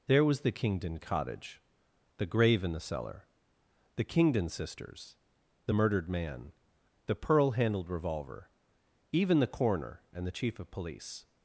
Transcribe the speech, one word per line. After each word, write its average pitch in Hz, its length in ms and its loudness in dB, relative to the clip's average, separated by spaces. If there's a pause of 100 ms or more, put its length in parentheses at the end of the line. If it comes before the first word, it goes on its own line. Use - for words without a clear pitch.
There 139 180 6
was 147 160 2
the 120 100 2
Kingdon 87 480 -2
cottage, 64 640 -6 (560)
the 104 80 -2
grave 110 380 4
in 87 100 -2
the 80 60 -6
cellar, 57 480 -8 (680)
the 117 80 -2
Kingdon 123 460 4
sisters, - 680 -12 (480)
the 117 80 2
murdered 104 380 4
man, 78 440 -4 (540)
the 107 80 0
pearl 143 400 4
handled 104 380 0
revolver 78 600 -6 (680)
even 180 240 4
the 127 60 4
coroner 92 560 -2 (100)
and 90 140 -6
the 90 60 -4
chief - 280 -4
of 87 100 -12
police. - 560 -10 (180)